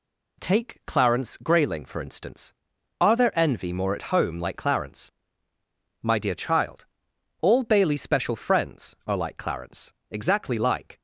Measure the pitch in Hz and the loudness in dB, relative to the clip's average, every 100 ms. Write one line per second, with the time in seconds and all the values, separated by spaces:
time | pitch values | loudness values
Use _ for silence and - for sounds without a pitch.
0 | _ _ _ _ - 202 233 - - 147 | _ _ _ _ 2 2 2 -14 -2 2
1 | 123 123 123 - - 170 131 80 65 - | 4 2 -2 -6 2 2 2 -2 -4 -8
2 | 71 - - - - _ _ _ _ _ | -6 -8 -10 -8 -10 _ _ _ _ _
3 | 185 226 240 - 160 113 90 90 95 98 | 2 4 2 2 2 2 -2 -2 -2 -2
4 | - 180 104 85 87 - 147 123 69 - | 0 0 0 -2 -4 -2 -2 -2 -4 -8
5 | - _ _ _ _ _ _ _ _ _ | -12 _ _ _ _ _ _ _ _ _
6 | 113 113 101 90 - 160 110 - - _ | -2 0 0 -4 0 0 0 -8 -20 _
7 | _ _ _ _ 175 247 247 208 180 147 | _ _ _ _ 2 2 4 2 4 0
8 | - 139 - 113 - 185 80 50 - - | 0 0 0 -6 0 0 0 -8 -10 -8
9 | - 98 85 - - 67 64 - - _ | -4 -2 -2 -4 -6 -6 -8 -10 -10 _
10 | _ 107 123 196 - 113 123 90 - - | _ -4 0 0 0 0 0 0 -6 -20